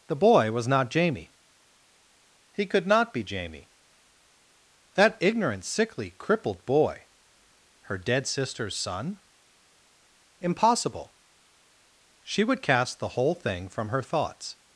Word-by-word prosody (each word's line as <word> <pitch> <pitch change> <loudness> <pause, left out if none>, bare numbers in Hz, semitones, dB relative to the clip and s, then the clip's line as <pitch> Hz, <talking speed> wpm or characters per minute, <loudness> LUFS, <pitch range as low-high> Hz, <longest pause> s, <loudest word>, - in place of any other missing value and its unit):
The 160 - -3
boy 200 - +6
was 120 +1 -3
not 135 -2 +3
Jamie 170 +6 0 1.2
he 205 -2 -2
could 195 -1 0
not 230 +3 +4
be 115 - -4
Jamie. 85 -7 -9 1.2
That 210 +3 +6
ignorant, 185 - +1
sickly, 210 - -2
crippled 95 - -2
boy - - +1 0.8
her 100 - -6
dead 125 +8 -1
sister's 130 -8 -3
son? 190 +9 -5 1.2
Impossible! 220 +6 +1 1.1
She 205 - 0
would 265 +4 0
cast 125 0 +2
the - - -5
whole 130 +8 0
thing 95 - -5
from 105 +3 -7
her 135 +3 -1
thoughts. - - -4
135 Hz, 120 wpm, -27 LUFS, -, 1.2 s, boy